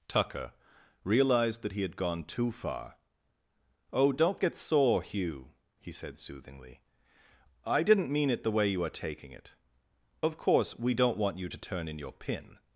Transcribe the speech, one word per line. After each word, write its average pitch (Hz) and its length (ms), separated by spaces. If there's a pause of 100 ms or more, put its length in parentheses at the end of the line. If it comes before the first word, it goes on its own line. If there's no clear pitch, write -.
Tucker 71 460 (500)
realized 117 580
that 95 120
he 101 100
had 90 140
gone 85 280
too 120 280
far. 60 460 (920)
"Oh, 139 200
don't 160 280
get 180 160
sore, 127 460
Hugh," 78 500 (280)
he 87 120
said 73 260
soothingly. 67 640 (840)
"I 139 180
didn't 180 280
mean 147 180
it 120 140
the 113 80
way 104 160
you 92 160
are 80 60
taking 76 420
it. - 240 (680)
Of 160 160
course, 143 400
we 120 160
don't 123 240
want 98 200
you 90 120
to 82 100
turn 85 320
in 78 100
your 69 140
pin. 64 460 (160)